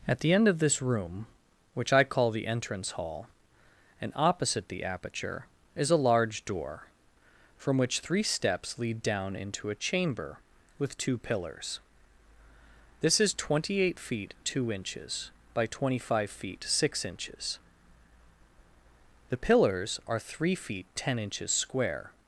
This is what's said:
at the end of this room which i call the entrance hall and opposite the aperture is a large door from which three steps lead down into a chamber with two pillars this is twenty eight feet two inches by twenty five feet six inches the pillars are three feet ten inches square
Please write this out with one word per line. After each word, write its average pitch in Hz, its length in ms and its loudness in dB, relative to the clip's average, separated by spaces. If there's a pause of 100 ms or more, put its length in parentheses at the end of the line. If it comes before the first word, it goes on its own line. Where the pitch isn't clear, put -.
at 123 140 0
the 156 120 4
end 214 140 6
of 175 120 4
this 156 220 4
room 107 460 0 (460)
which 123 200 0
i 135 100 10
call 123 280 4
the 107 160 -2
entrance 110 440 -4
hall 82 380 -6 (720)
and 110 140 -4
opposite 143 520 2
the 92 160 -6
aperture 90 640 -6 (280)
is 147 160 2
a 170 40 8
large 117 480 4
door 78 440 -6 (680)
from 135 220 0
which 127 220 2
three 196 240 0
steps - 560 -2
lead 113 240 -4
down 98 320 0
into 101 340 -6
a 104 60 -4
chamber 135 640 -2 (400)
with 139 180 -4
two 131 200 0
pillars - 600 -6 (1200)
this 160 200 4
is 208 120 4
twenty 156 460 0
eight 185 200 0
feet 104 340 -6 (100)
two 120 280 -2
inches - 600 -8 (220)
by 117 140 2
twenty 131 320 -2
five 107 320 0
feet - 360 -10
six - 380 0
inches - 540 -8 (1700)
the 127 80 -2
pillars 110 680 4
are 113 120 -2
three 175 360 -2
feet 95 400 -8
ten 123 240 -2
inches 101 320 -6
square 87 640 -2 (140)